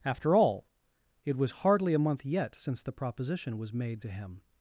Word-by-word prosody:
After - - +2
all, - - +5 0.6
it 140 -2 -1
was 135 -2 +1
hardly 190 -3 +3
a - - +4
month 150 -2 +1
yet 175 +7 -2
since 130 -6 -5
the 135 - -7
proposition 130 0 -5
was 110 -1 -8
made 115 -3 -5
to 115 - -10
him. 95 -1 -12
135 Hz, 195 wpm, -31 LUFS, 115-155 Hz, 0.6 s, all